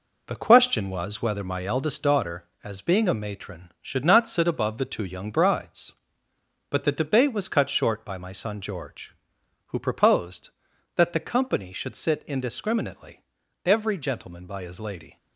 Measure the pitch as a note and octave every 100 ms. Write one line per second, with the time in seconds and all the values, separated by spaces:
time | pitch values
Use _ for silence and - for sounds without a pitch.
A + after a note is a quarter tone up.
0 | _ _ - A2+ - B3 - - G2 F#2
1 | F#2 G#2+ A2+ G2+ F#2 F2+ F#2 B2 D3 -
2 | C#3+ C#3+ F2 E2+ _ _ G#2+ G2 - G3
3 | G#3+ A#2 G#2 G2+ - E2+ F2+ _ - C3
4 | C#3+ G#3+ A#3 - E3 C#3+ A2 A2+ C3 -
5 | F#2+ F#2 G#2 G#2+ F#3 F3 - - - _
6 | _ _ _ _ _ _ _ C#3+ - C#3
7 | C#3+ G#3+ C#4+ G#3+ - - C3+ - B2 A2
8 | - F#2 F#2 F#2+ A2+ G#2 F#2+ F#2 D#2 -
9 | - _ _ _ _ _ _ B2 - -
10 | A3 F3 F2 - - _ _ _ _ -
11 | E3+ - - B3+ C4 C3 F#2 F#2+ B2+ -
12 | - D3+ - C3+ B2 - G#3 A#3 G#2 F2+
13 | - - _ _ _ _ F3 A3 G#3+ G3
14 | C#3 A#2 F2+ F2 F2+ G2 F2+ F2 G#2+ F2+
15 | C2+ _ _